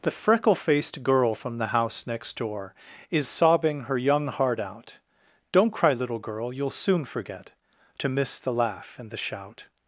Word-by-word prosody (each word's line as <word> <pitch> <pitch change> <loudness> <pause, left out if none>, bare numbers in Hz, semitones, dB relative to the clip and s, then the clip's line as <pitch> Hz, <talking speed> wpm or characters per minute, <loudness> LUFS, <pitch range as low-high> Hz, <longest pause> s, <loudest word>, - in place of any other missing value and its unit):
The - - 0
freckle 220 -1 +3
faced 150 -3 +1
girl 130 -4 +3
from 115 +2 -8
the 110 -1 -2
house 115 0 +1
next 115 -1 -3
door, 105 -5 -7 0.4
Is 150 -5 +1
sobbing 160 -2 +4
her 130 +1 -3
young 145 +3 +1
heart 130 -4 -1
out, 105 +2 -10 0.5
Don't 200 +5 +5
cry 165 -8 +3
little 120 -2 -4
girl, 110 +3 -7
you'll 135 +1 -4
soon 180 -6 +1
forget - - -10 0.5
To 140 - -1
miss 135 -1 +2
the 130 - -4
laugh 115 -5 -3
and 115 -3 -14
the 115 - -9
shout. - - -7
130 Hz, 175 wpm, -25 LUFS, 115-150 Hz, 0.5 s, Don't